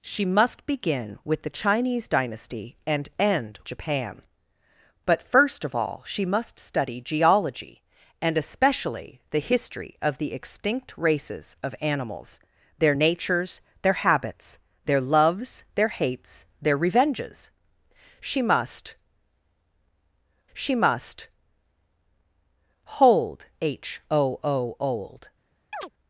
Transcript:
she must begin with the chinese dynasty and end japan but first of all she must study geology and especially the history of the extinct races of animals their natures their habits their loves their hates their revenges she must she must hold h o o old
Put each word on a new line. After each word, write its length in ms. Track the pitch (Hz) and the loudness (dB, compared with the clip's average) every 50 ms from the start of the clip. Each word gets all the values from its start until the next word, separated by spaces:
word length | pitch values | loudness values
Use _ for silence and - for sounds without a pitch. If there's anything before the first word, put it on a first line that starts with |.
she 240 | - - - - 202 | -8 -6 -4 -2 0
must 400 | 185 185 202 233 247 - - _ | 2 4 4 4 4 2 -6 _
begin 540 | - 285 254 - 170 143 127 110 107 101 - _ | -4 -4 -2 0 -2 -2 -2 -4 -8 -12 -10 _
with 200 | 151 156 - - | -2 -2 -2 -2
the 60 | 151 | -6
chinese 560 | - - - 208 208 233 247 254 247 240 226 | -6 -2 0 2 2 2 0 0 0 -2 0
dynasty 720 | - - 139 131 120 113 110 - - - 113 98 120 - _ _ | 0 0 0 0 0 -4 -8 -6 -6 -6 -8 -8 -10 -14 _ _
and 200 | 156 151 143 143 - _ - | -2 -2 -2 -2 -6 _ 0
end 400 | 202 208 196 147 117 107 107 - | 2 2 2 0 -2 -6 -12 -12
japan 600 | - - 123 - - 160 147 135 123 101 - - _ _ _ _ _ _ _ _ _ _ _ _ _ _ _ _ _ | -10 -10 -10 -8 -4 -2 -2 -2 -2 -6 -10 -12 _ _ _ _ _ _ _ _ _ _ _ _ _ _ _ _ _
but 180 | - 175 - | 0 0 0
first 400 | - _ - 254 285 269 - - | 0 _ 4 4 4 4 0 -4
of 120 | - 131 131 | -6 -4 -2
all 280 | 123 110 98 92 90 - | -2 -2 -2 -4 -10 -10
she 200 | - - - 196 | -8 -4 -2 0
must 340 | 180 190 220 233 - - - | 0 0 -2 -2 -4 -8 -6
study 420 | - - - 165 139 123 120 123 | -6 -2 -2 -2 -2 -2 -6 -10
geology 840 | 120 - 160 151 165 160 190 214 180 143 117 - - - - _ _ _ _ _ _ _ _ _ | -6 -4 0 4 6 6 6 6 2 -2 -6 -8 -12 -12 -18 _ _ _ _ _ _ _ _ _
and 160 | - 165 160 | -4 0 0
especially 840 | 156 143 - - _ 262 277 262 - - 151 113 95 82 - - _ _ _ | 0 0 -2 0 _ 2 2 2 2 -2 -2 -4 -6 -10 -14 -20 _ _ _
the 80 | - 151 | -2 -2
history 580 | 147 - 247 233 - - - - 85 - _ _ | 0 2 0 0 0 -2 -6 -10 -12 -12 _ _
of 140 | - 151 135 | -4 -4 -2
the 160 | - 151 - | -2 -6 -6
extinct 640 | - 135 - - - - - 202 226 262 - - - | -6 -4 -4 -4 -4 -2 -2 -4 -4 -4 -8 -12 -10
races 580 | - 165 165 156 143 - - 101 80 76 - - _ | 0 2 2 2 2 0 -4 -6 -6 -8 -8 -8 _
of 120 | - 139 - - | -8 -8 -8 -4
animals 600 | 147 151 147 139 127 110 98 69 - - - - _ _ _ _ _ _ _ _ | -4 -2 -2 -2 -4 -6 -8 -10 -8 -10 -10 -12 _ _ _ _ _ _ _ _
their 160 | 160 151 143 | 2 2 4
natures 680 | 139 151 160 170 - - - 185 175 180 185 - - _ _ _ _ - | 4 2 2 2 0 -2 0 0 0 0 -4 -6 -8 _ _ _ _ 0
their 180 | 185 190 - | 0 0 4
habits 580 | - 196 160 135 - 110 - _ - - - - _ _ _ _ _ | 4 4 4 4 2 -6 -10 _ -8 -8 -8 -8 _ _ _ _ _
their 160 | 151 143 139 | 2 2 2
loves 640 | 131 131 151 156 156 160 180 196 247 - - - - _ _ | 2 4 4 6 6 6 2 0 -6 -6 -8 -8 -10 _ _
their 140 | - 214 220 | 0 0 0
hates 580 | - - 175 127 127 - - - - - - _ _ _ | 0 -2 -2 -2 -2 -6 -8 -8 -8 -8 -8 _ _ _
their 180 | 147 151 143 | 0 0 2
revenges 760 | 139 165 180 165 240 277 302 262 - 98 - - - - - _ _ _ _ _ _ _ _ _ _ - - _ _ | 2 0 2 4 4 4 4 0 -4 -8 -8 -10 -12 -12 -12 _ _ _ _ _ _ _ _ _ _ -20 -20 _ _
she 220 | - - - 277 | -6 -2 -2 0
must 560 | 247 220 165 127 117 - - - - - - _ _ _ _ _ _ _ _ _ _ _ _ _ _ _ _ _ _ _ _ _ _ _ _ _ _ _ _ _ _ _ | 2 4 2 2 2 0 -4 -4 -4 -6 -10 _ _ _ _ _ _ _ _ _ _ _ _ _ _ _ _ _ _ _ _ _ _ _ _ _ _ _ _ _ _ _
she 220 | _ - - - 262 | _ -6 -2 0 2
must 560 | 233 208 151 123 - - - - - - _ _ _ _ _ _ _ _ _ _ _ _ _ _ _ _ _ _ _ _ _ _ _ _ _ _ _ _ _ _ _ _ | 4 4 2 2 0 -4 -6 -6 -8 -8 _ _ _ _ _ _ _ _ _ _ _ _ _ _ _ _ _ _ _ _ _ _ _ _ _ _ _ _ _ _ _ _
hold 640 | - - - 277 254 214 165 123 87 76 - - _ _ _ | -18 2 6 6 8 8 6 2 -2 -6 -12 -16 _ _ _
h 400 | 165 151 131 - - - - - _ _ | -4 -4 -4 -4 -8 -8 -8 -8 _ _
o 300 | 156 151 139 131 123 - | 2 2 2 2 -2 -2
o 360 | - 147 143 131 123 120 - _ | -2 -2 0 0 -2 -4 -4 _
old 500 | - 139 123 107 95 - - - - - _ _ _ _ _ _ _ _ - 762 - - _ _ _ | -2 -2 -2 -4 -6 -10 -14 -20 -20 -20 _ _ _ _ _ _ _ _ -12 -12 -12 -12 _ _ _